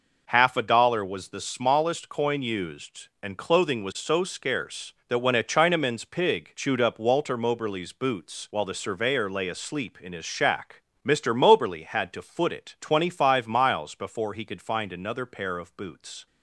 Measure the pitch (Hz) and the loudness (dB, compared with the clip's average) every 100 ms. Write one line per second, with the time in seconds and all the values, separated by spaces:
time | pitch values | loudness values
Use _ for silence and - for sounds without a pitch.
0 | _ _ - 120 127 - 107 117 123 113 | _ _ 0 4 6 4 4 6 6 2
1 | 95 95 90 98 - - 127 147 165 160 | -4 -8 -8 -10 -10 -2 2 2 2 -4
2 | - - 147 147 123 110 85 71 - - | -8 -4 -2 -2 -2 -4 -4 -10 -18 -20
3 | - _ 101 95 - 170 160 120 98 - | -20 _ -12 -10 2 4 4 -2 -4 -8
4 | - 160 190 - 139 107 - - - _ | -2 0 0 -6 -4 -4 -4 -12 -14 _
5 | _ 120 127 120 110 160 170 170 135 113 | _ 0 2 2 2 4 4 4 0 -2
6 | - - 175 95 - - 139 127 117 - | -6 -2 0 0 -6 -6 -2 2 2 2
7 | 113 135 147 123 117 117 110 95 87 - | 2 2 0 -2 0 -2 -4 -6 -10 -4
8 | 131 98 - - - 104 95 90 113 90 | -4 -4 -8 -16 -6 -2 -2 -4 -6 -2
9 | 117 139 101 95 92 80 - 147 107 - | 0 0 -2 -2 -4 -6 -8 -6 -8 -12
10 | 92 87 - - 143 - - - _ _ | -12 -10 -10 0 0 0 -8 -20 _ _
11 | 120 151 127 117 170 220 113 82 78 113 | 0 0 0 4 8 8 6 -6 -6 -4
12 | 95 107 - - 170 - - - - 151 | -4 -8 -12 -2 -2 -2 -12 -20 0 2
13 | 175 175 135 131 110 117 131 95 76 - | 2 2 4 4 2 2 2 2 -6 -10
14 | 98 - 107 101 101 90 - 110 104 90 | -8 -6 -6 -6 -10 -12 -4 -4 -4 -8
15 | 98 120 123 - 95 87 85 - 95 - | -6 -6 -8 -6 -6 -6 -10 -12 -12 -12
16 | - - - _ | -18 -18 -20 _